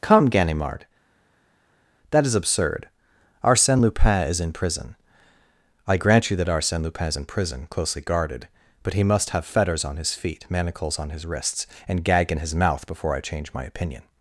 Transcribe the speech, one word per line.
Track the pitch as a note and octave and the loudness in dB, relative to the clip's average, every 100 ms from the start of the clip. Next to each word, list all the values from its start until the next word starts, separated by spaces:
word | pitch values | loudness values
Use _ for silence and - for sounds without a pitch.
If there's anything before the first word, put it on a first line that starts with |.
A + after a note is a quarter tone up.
"Come, | - F#3+ | 6 6
Ganimard, | C#3 G2+ E2+ D#2 D2 - - _ _ _ _ _ _ _ _ _ _ _ _ | 6 4 2 0 -4 -8 -18 _ _ _ _ _ _ _ _ _ _ _ _
that | D3+ C#3 | 2 4
is | A2 | 0
absurd. | - - E2 - - _ _ _ _ _ | 0 0 0 -2 -12 _ _ _ _ _
Arsène | A2 B2 - B2+ | 2 4 4 4
Lupin | A#2 - A2+ G2 D2+ | 2 6 6 6 0
is | E2+ | -2
in | E2 | -4
prison." | - F2+ - - - _ _ _ _ _ _ _ _ - | -4 -4 -4 -10 -18 _ _ _ _ _ _ _ _ -2
"I | F#2+ | 2
grant | G#2 A2+ - | 6 4 4
you | F#2 | -2
that | F2 | 0
Arsène | D#2+ - E2 | 0 -2 -4
Lupin | D#2+ - E2 | -4 -4 -6
is | D2+ | -4
in | |
prison, | C#2+ - F2 C2 C#2+ | -6 -6 -6 -8 -8
closely | - D#2+ - | -6 -6 -6
guarded; | C#2 E2+ D#2 B1 - _ _ _ | -4 -2 -2 -8 -14 _ _ _
but | - F2+ | -4 2
he | |
must | G2+ G#2 - | 2 2 0
have | F2 - | -4 -2
fetters | A2 F2+ E2 C#2+ | 0 0 -2 -4
on | D2+ | -6
his | D#2 | -6
feet, | - F2+ D#2+ - | -4 -6 -8 -4
manacles | F2+ F2 - D#2 - | -2 -2 -4 -6 -6
on | D2+ | -8
his | D2+ | -10
wrists, | E2 D2 - - - - - | -8 -6 -6 -8 -12 -14 -4
and | F2+ | -2
gag | E2+ F2 F2 | 2 2 2
in | D#2 | -2
his | D#2 | -2
mouth | E2 F2+ D2 - | 0 0 0 -8
before | E2 D#2+ | -8 -4
I | C#2 | -4
change | - D2+ D2+ | -6 -10 -8
my | - | -10
opinion." | C2 - F2 A#1+ _ _ | -10 -8 -8 -8 _ _